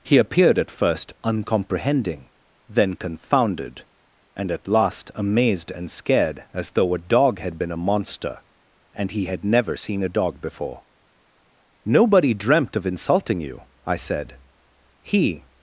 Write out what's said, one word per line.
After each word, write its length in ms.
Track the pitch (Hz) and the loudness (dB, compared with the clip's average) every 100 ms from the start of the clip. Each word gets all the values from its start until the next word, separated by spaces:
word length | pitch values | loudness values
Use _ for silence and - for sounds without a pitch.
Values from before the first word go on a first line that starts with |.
He 140 | - 139 | 4 4
appeared 400 | 110 175 175 101 | 4 4 4 4
at 140 | 82 | -2
first 420 | - 92 80 - - | 0 0 0 -6 -6
uncomprehending, 1040 | 113 110 101 110 95 90 98 147 95 73 - _ _ _ _ | -4 -2 0 -2 -2 -2 0 0 -2 -6 -14 _ _ _ _
then 280 | 110 98 | 2 2
confounded, 880 | 90 90 82 - 135 113 80 64 - - _ _ _ _ | 0 -8 -10 0 2 2 -2 -8 -14 -20 _ _ _ _
and 160 | - 95 | -8 -6
at 160 | 82 - | -6 0
last 440 | 110 110 - - | 2 2 -2 -10
amazed 560 | - 101 110 123 92 - | -4 0 2 2 0 -4
and 200 | - 90 | -8 -6
scared 520 | - - 127 85 76 - | -6 0 2 2 -4 -10
as 180 | 92 87 | -8 -4
though 240 | - 92 | 0 0
a 100 | 87 | 0
dog 340 | 87 117 135 101 | 2 4 4 0
had 180 | 92 82 | -8 -6
been 140 | 85 | -6
a 60 | 85 | -2
monster 640 | 87 104 98 - 78 57 _ _ _ _ _ | 0 0 -2 -8 -8 -10 _ _ _ _ _
and 180 | - 98 | -8 -6
he 140 | 110 | -4
had 200 | 87 92 | -4 -4
never 320 | 101 117 98 | 2 2 0
seen 260 | 73 - 98 | -6 -6 -4
a 80 | 92 | -2
dog 320 | 98 92 73 | 0 -2 -4
before. 420 | 80 - 71 60 _ _ _ _ _ _ _ _ _ _ | -12 -8 -10 -10 _ _ _ _ _ _ _ _ _ _
"Nobody 480 | 104 143 226 196 147 | 0 4 6 4 4
dreamt 420 | 107 101 156 127 | 0 2 2 2
of 120 | 107 92 | -2 -2
insulting 520 | 90 - 180 - 92 | -2 0 0 0 -4
you," 240 | 73 57 - _ | -4 -10 -18 _
I 120 | - 87 | -6 -4
said. 400 | - 80 69 - _ _ _ _ _ _ | -2 -4 -6 -14 _ _ _ _ _ _
'He 420 | - 208 131 76 - _ | -2 0 0 -2 -14 _